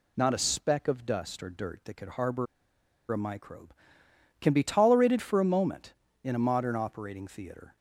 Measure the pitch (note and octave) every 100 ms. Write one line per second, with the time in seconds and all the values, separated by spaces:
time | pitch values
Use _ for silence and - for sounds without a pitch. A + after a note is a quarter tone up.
0 | _ - C3 A#2+ - - - D3 - B2+
1 | A#2+ G#2 F2 - F#2 F2 F#2+ - - G#2
2 | F#2 - B2+ B2 B2 _ _ _ _ _
3 | - A2 G#2 G2+ - E2+ E2+ - _ _
4 | _ _ _ _ D#3+ C#3+ C#3 - A3 B3
5 | B3 B3 - G3+ F#3+ F#3 F3+ - - _
6 | _ _ C3+ A#2+ B2 B2 B2 A#2 A2 -
7 | G#2 G2 F#2+ - F2+ - - _